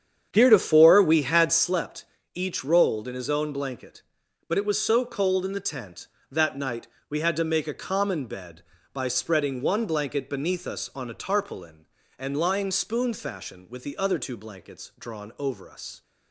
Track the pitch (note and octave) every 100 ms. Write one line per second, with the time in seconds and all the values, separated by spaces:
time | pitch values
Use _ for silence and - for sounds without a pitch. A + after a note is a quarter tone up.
0 | _ _ _ G#3 B3+ G#3 - D#3 D#3+ G3
1 | E3+ D#3+ B2+ E3 E3 - - F3+ A#2 -
2 | - _ _ F3 F#3 - C3 E3+ D3+ A2
3 | A#2 B2+ B2+ D3 D3+ C#3 C#3 A#2+ F2+ -
4 | _ _ _ _ _ E3+ G3+ G3+ - A#3
5 | B3 - F#3+ F#3+ F#3+ G3 - C#3+ G2 F2
6 | - _ _ C#3 D#3 C#3 C3+ A#2+ - _
7 | _ D3+ E3 D#3+ D#3+ D#3+ D3+ C3+ - G3
8 | G3+ E3+ A#2+ G#2 F2+ E2+ _ _ _ C3+
9 | B2+ - - D#3 C#3+ B2+ C#3+ G#3 G#3 D#3
10 | C#3+ C#3+ C3 C#3 D#3+ F3+ B2+ G2+ - C3+
11 | A#2+ A2 - G3+ - G2+ E2+ D#2 _ _
12 | _ _ C3+ C#3+ F3 G3 G3 - - A#3
13 | B3 - C#3 G2 - F#2 F#2+ B2 C#3+ C#3+
14 | F#3+ E3+ - A#2 A2 G2 - F#2 - _
15 | A#2+ A2 G#2 - C#3 A2 E2 D2 - -
16 | _ _ _